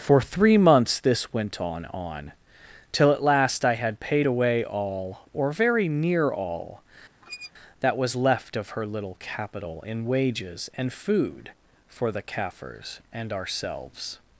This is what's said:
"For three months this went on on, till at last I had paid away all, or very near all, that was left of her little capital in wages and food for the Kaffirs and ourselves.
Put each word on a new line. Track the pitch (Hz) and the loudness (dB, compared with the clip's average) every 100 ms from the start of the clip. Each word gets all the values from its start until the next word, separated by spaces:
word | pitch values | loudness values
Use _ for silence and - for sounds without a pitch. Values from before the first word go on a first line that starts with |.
"For | - 143 | 6 4
three | - 175 214 214 | 4 2 6 8
months | 180 139 117 - | 8 8 6 2
this | 135 120 - | 2 2 0
went | 120 104 - | -4 -4 -4
on | 87 82 85 | -6 -6 -8
on, | 92 87 76 73 - _ - - - _ | -8 -8 -8 -12 -18 _ -20 -20 -20 _
till | - 147 | 4 4
at | 143 | 6
last | 143 143 131 - | 4 4 4 2
I | 127 | 0
had | 117 117 107 | 2 -2 -4
paid | - 147 139 | -2 2 2
away | 123 123 117 | 2 2 2
all, | - 101 101 95 92 92 - | 0 -4 -4 -4 -8 -12 -10
or | 147 139 | -4 -4
very | 156 233 233 180 | 0 0 2 0
near | 147 165 175 143 | 0 0 2 0
all, | - 92 85 82 - _ - - _ - - - - - _ | -2 -6 -6 -10 -16 _ -20 -20 _ -20 -18 -18 -20 -20 _
that | 135 117 | -2 0
was | 127 | -2
left | 123 131 120 - | 2 2 2 -2
of | 113 104 | -8 -6
her | - | -8
little | 107 107 101 92 | -6 -6 -8 -12
capital | - - 107 104 98 80 | -12 -8 -8 -8 -10 -10
in | 104 113 117 | -8 -6 -2
wages | 131 131 113 92 85 - - | 0 0 -2 -10 -10 -10 -6
and | 127 | -6
food | - - 208 110 65 - - _ _ _ | -6 0 0 0 -6 -18 -20 _ _ _
for | - 117 | -4 -4
the | 101 | -4
Kaffirs | - - 95 - 65 57 - - _ | -8 -6 -6 -8 -16 -14 -14 -16 _
and | 117 113 | -10 -6
ourselves. | 101 90 - 95 69 65 - - - _ | -6 -6 -6 -6 -8 -12 -12 -14 -14 _